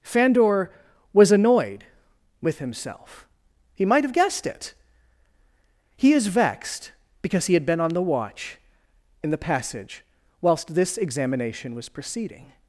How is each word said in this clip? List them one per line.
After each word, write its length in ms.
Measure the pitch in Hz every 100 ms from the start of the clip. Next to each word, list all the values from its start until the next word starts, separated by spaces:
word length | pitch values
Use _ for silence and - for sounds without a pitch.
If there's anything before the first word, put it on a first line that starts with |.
Fandor 680 | - 233 254 247 220 202 180 - _ _ _
was 180 | 202 202
annoyed 540 | 202 220 240 110 101 - _ _ _ _ _
with 160 | 170 -
himself: 680 | 131 113 127 - - - _ _ _ _ _
he 120 | - 190
might 180 | 269
have 100 | 277
guessed 320 | 294 370 - -
it! 280 | - - _ _ _ _ _ _ _ _ _ _ _ _ _
He 160 | 262
is 160 | 294 208
vexed 640 | 196 175 95 - - - _ _ _
because 240 | - 185 -
he 80 |
had 120 | 175 147
been 140 | 165
on 140 | 165
the 80 | 170
watch 560 | 180 135 104 - - - _ _ _ _ _ _
in 80 | 151
the 80 | 151
passage 680 | 170 135 - 117 98 - _ _ _ _
whilst 320 | 175 160 -
this 220 | 160 185 -
examination 760 | 180 123 131 131 117 - 123
was 140 | 117 -
proceeding. 680 | - - 233 208 78 - _